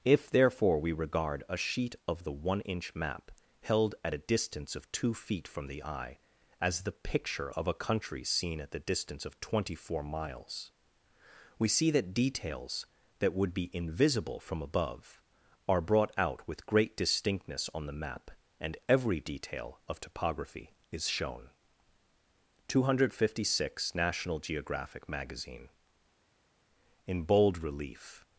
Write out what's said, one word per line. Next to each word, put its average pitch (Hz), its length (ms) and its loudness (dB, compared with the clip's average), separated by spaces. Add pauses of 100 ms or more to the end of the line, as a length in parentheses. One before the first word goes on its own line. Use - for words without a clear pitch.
If, 139 280 6
therefore, 117 480 6
we 82 140 0
regard 78 540 0
a 90 100 -4
sheet - 380 -4 (120)
of 85 160 -4
the 78 80 -4
one 85 300 -2
inch - 360 -6
map 78 360 -6 (300)
held 110 340 2 (100)
at 80 100 0
a 76 60 -4
distance - 560 -2
of - 160 -10
two 117 220 0
feet 98 340 -4
from 73 200 -8
the 69 160 -10
eye 67 360 -8 (420)
as 90 220 0
the 101 80 -2
picture - 600 -4
of 82 160 -2
a 87 60 2
country 90 500 -2
seen 82 380 -2
at 71 100 -10
the 73 80 -6
distance - 460 -4
of - 160 -10
twenty 104 340 -2
four 78 280 -6
miles, 73 680 -8 (880)
we 110 100 2
see 160 220 4
that 113 240 2
details, 85 720 -2 (340)
that 95 140 4
would 95 220 2
be 87 180 -2
invisible 87 640 2
from 82 220 -6
above, 73 640 -2 (440)
are 92 140 6
brought 107 380 4
out 82 280 0
with - 200 -8
great 107 280 4
distinctness - 760 -2
on 78 140 -4
the 71 60 -6
map 73 380 -8 (300)
and 80 160 -6 (100)
every 123 340 4
detail 65 580 -8 (100)
of - 100 -6
topography - 720 -4 (180)
is 78 180 -4
shown 60 400 -4 (1160)
two 131 160 4
hundred 131 320 4
fifty 104 500 0
six - 300 -6
National 85 440 0
Geographic 73 680 -6
Magazine. 67 600 -10 (1400)
in 90 160 0
bold 101 360 6
relief. 73 680 -8 (120)